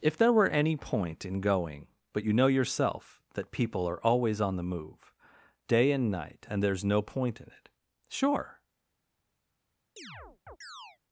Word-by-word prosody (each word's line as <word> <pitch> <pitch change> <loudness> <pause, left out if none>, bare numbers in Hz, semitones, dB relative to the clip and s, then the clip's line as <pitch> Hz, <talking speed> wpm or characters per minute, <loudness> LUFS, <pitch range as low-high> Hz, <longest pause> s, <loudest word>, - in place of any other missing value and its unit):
If 155 0 +1
there 235 +1 +6
were 215 -4 +6
any 150 +2 +2
point 90 - -4
in 95 +1 -4
going 85 -7 -1 0.3
but 105 +1 -3
you 105 -1 +1
know 130 +4 +6
yourself 135 -2 0
that - - -6
people 95 -7 -2
are - - -6
always 115 -2 +2
on 95 -2 0
the 90 - -5
move 85 -3 -8 0.5
day 120 +4 +5
and 130 -6 +1
night 90 -6 -8
and 100 -1 -2
there's 100 -1 0
no 105 +1 +3
point 125 +1 -4
in - - -18
it. - - -26 0.4
Sure!" 285 +1 -1
105 Hz, 150 wpm, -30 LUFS, 95-130 Hz, 0.5 s, there